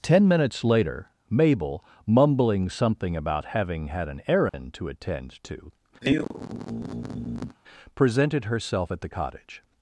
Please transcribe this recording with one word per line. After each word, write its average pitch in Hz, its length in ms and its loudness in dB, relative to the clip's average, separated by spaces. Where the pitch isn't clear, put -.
Ten 190 260 6
minutes 160 360 2
later 107 460 2
Mabel, 104 560 2
mumbling 117 640 4
something 101 460 -2
about 76 300 -4
having 87 420 -4
had 80 220 -6
an 71 180 -12
errand 104 460 -2
to 87 140 -8
attend 69 560 -8
to, - 280 -14
presented 139 520 2
herself 104 480 -4
at 90 100 -6
the 95 80 -8
cottage. - 560 -10